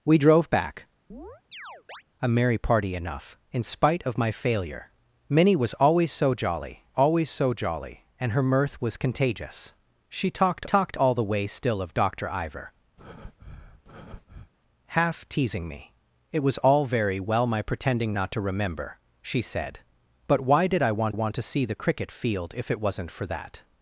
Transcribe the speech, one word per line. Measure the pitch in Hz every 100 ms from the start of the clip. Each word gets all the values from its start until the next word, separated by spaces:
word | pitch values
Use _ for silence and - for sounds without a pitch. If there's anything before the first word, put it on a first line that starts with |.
We | - 156
drove | 143 160 160
back, | 98 90 - - _ _ 226 370 605 _ - - - - - _ _
a | 127
merry | 117 123 113
party | - 113 98
enough, | 90 85 71 - - _
in | 131
spite | 110 - 151 175
of | 135 120
my | 113
failure. | - 123 110 85 65 - _ _ _ _
Minnie | 143 190
was | 180 117
always | - 143 170 170
so | - 143
jolly | 120 101 82 69 - _
always | - 143 165 156
so | - 135
jolly, | 117 101 80 65 - _ _
and | 127
her | 113
mirth | 131 131 139 -
was | 117 -
contagious. | 135 - 135 - 73 - - _ _ _ _
She | - 190
talked | - 185 170
talked | - 202 180 -
all | 131
the | 123 101
way | 104 101
still | - 123 104
of | 92
Doctor | - 98 - 98
Ivor, | 92 82 73 - _ _ - - - - _ - - - - - - - - _ - - _ _ _ _
half | 165 170 - -
teasing | - 127 98 82
me. | 73 - _ _ _ _
It | 160
was | 135 -
all | 135 143
very | 135 120 104 95
well | 95 110 123
my | 110
pretending | - 120 139 123 113
not | 101 95
to | 117
remember, | 98 95 101 76 69 - _ _
she | - 123
said; | - 98 69 - _ _ _ _ -
but | 135
why | 131 143 185
did | 180
I | 123
want | 104 110
want | 104 110
to | 113 -
see | 143
the | 113
cricket | 107 - 160 95
field | - 120 98 85
if | - -
it | 110
wasn't | 104 95 104
for | -
that? | 95 82 - - _ _